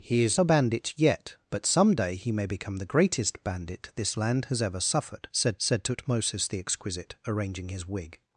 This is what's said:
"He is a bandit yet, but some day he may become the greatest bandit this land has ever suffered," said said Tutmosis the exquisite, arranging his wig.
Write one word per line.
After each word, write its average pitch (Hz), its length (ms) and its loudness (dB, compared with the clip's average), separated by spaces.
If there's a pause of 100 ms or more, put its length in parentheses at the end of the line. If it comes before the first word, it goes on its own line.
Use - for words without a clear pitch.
"He 120 200 4
is 113 160 2
a 180 60 6
bandit 139 500 2
yet, 151 400 2 (140)
but - 160 -6
some 202 300 6
day 92 200 0
he 113 160 -4
may 104 140 0
become 98 320 -6
the 95 80 -6
greatest 139 580 0
bandit 90 520 -8
this 110 240 -4
land 120 260 0
has 117 160 -2
ever 95 180 -2
suffered," - 540 -4
said - 260 0
said - 260 0
Tutmosis 117 640 -2
the 98 120 -4
exquisite, - 560 -6 (100)
arranging 95 440 -4
his 92 180 -8
wig. 90 320 -8 (160)